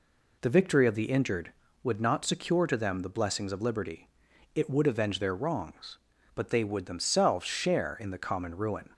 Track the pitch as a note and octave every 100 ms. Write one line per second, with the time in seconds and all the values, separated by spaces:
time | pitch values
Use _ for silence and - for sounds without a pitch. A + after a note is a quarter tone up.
0 | _ _ _ _ B2 D#3 F#3+ D3 B2 G#2+
1 | A2 C3+ B2 F#2 E2 _ _ _ B2+ G#2
2 | A2+ C#3 - F3 - F3 E3+ B2 G#2+ F#2
3 | F#2+ A2+ G2+ - G2 F#2+ A#2 A2 F2 E2
4 | - _ _ _ _ - D3+ C#3 D3+ A2+
5 | G#2+ G2 G2 F#2 D3 C#3+ D#2+ - - -
6 | _ _ _ - A2 A#2+ G#2 G2+ F#2 B2+
7 | - F#3+ F#3+ F#2 - - F3+ E3 D#2 C#2+
8 | G2+ F#2 - F#2+ F2 E2+ G#2+ F#2 -